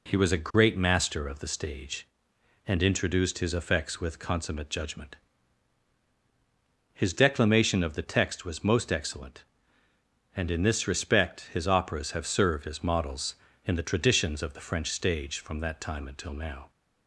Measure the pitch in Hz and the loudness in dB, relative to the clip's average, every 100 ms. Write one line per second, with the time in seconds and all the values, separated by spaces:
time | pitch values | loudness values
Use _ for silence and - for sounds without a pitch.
0 | - 98 95 87 78 107 110 95 90 90 | 0 4 4 2 2 6 6 4 4 4
1 | - 80 71 73 - - 78 69 67 - | 2 -4 -6 -8 -8 -6 -6 -8 -10 -12
2 | - _ _ _ _ _ - 90 95 92 | -12 _ _ _ _ _ -2 2 4 2
3 | 90 92 92 - 87 87 - 87 - - | 0 2 0 0 -2 -2 0 0 0 -6
4 | 85 - - 87 - 76 73 - 78 - | -6 -6 -4 -4 -2 -8 -6 -6 -6 -10
5 | 76 - _ _ _ _ _ _ _ _ | -14 -18 _ _ _ _ _ _ _ _
6 | _ _ _ _ _ _ _ _ _ - | _ _ _ _ _ _ _ _ _ -2
7 | 101 - 139 139 110 110 110 101 82 73 | -2 4 4 6 6 6 4 2 0 -2
8 | - 127 95 - 90 78 98 117 - 85 | 0 2 2 -2 -10 -2 2 2 2 -4
9 | - 73 67 - _ _ _ _ _ _ | -4 -10 -14 -18 _ _ _ _ _ _
10 | _ _ _ - 87 85 101 110 - 90 | _ _ _ -6 -2 2 2 2 -2 -4
11 | - 110 90 - - 90 90 92 - 80 | 4 4 4 -2 -8 -4 2 2 2 -6
12 | 73 85 80 - 95 76 78 76 85 85 | -6 -6 -2 2 2 2 -6 -6 0 0
13 | 71 69 - - _ _ - 82 78 90 | -2 -6 -8 -10 _ _ -4 -2 -2 2
14 | - - 85 76 80 - - 85 78 - | 2 2 0 -4 -8 -10 -6 -4 -4 -2
15 | 98 80 71 - - 78 82 78 - 76 | -2 -2 -6 -10 -8 -6 -6 -6 -8 -8
16 | 69 71 76 71 80 67 - _ _ _ | -8 -10 -10 -8 -8 -10 -16 _ _ _